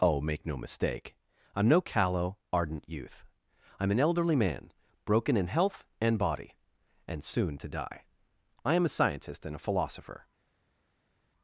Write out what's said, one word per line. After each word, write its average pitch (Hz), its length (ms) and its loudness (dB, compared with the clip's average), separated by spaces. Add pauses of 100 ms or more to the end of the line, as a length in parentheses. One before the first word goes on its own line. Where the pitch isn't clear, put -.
Oh, 78 160 4
make 76 280 -2
no 73 100 -4
mistake. 60 560 -4 (420)
I 101 40 -4
am 104 80 4
no 151 120 6
callow, 92 600 0 (160)
ardent 80 340 0
youth. - 380 -12 (520)
I 98 60 -2
am 98 80 2
an 110 80 4
elderly 170 360 2
man, 87 360 0 (320)
broken 113 320 2
in 92 120 2
health 170 360 0 (160)
and 113 180 2
body, 76 360 -2 (520)
and 78 160 -6
soon 90 360 0
to - 100 -10
die. 76 360 -8 (600)
I 147 120 2
am 180 100 4
a - 80 -2
scientist 73 500 -2
and 76 100 -6
a 73 100 -10
philosopher. - 600 -4 (1160)